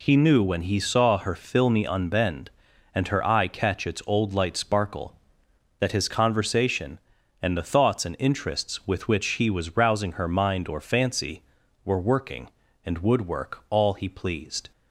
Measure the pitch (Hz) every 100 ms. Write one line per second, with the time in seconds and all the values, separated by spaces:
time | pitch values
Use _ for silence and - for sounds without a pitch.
0 | - 139 156 139 95 85 90 101 - 123
1 | 123 101 98 85 - 123 127 110 69 95
2 | 87 104 107 71 - _ _ _ _ 95
3 | 95 98 90 110 92 - 110 95 87 80
4 | - 104 107 98 92 - - 104 101 80
5 | - _ _ _ _ _ _ _ 98 104
6 | - - 113 110 101 117 123 - 69 80
7 | _ _ _ _ 90 87 82 147 127 95
8 | 87 82 135 143 - - - - - 92
9 | - 104 - - 117 92 85 113 117 107
10 | 98 82 87 90 98 92 85 76 - 120
11 | 127 - 71 80 _ _ _ _ 98 95
12 | 95 131 - 64 62 _ _ _ - 82
13 | 98 123 90 76 65 - _ 107 104 98
14 | 95 - 95 80 - - - _ _